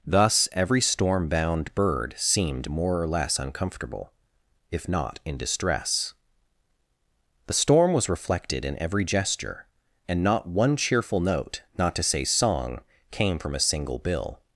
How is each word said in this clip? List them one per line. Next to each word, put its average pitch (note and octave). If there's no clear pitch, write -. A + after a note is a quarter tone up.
Thus -
every G2+
storm F#2
bound D#2+
bird D2
seemed C#2+
more E2+
or E2
less D#2
uncomfortable, C2+
if -
not F2
in D2
distress. -
The -
storm E3+
was C3
reflected E2+
in C#2+
every F#2
gesture, -
and F2
not G#2
one A2+
cheerful A#2
note, F2
not F2
to D#2+
say C#2+
song, B1+
came F#2
from C#2+
a C#2+
single C2+
bill. D2+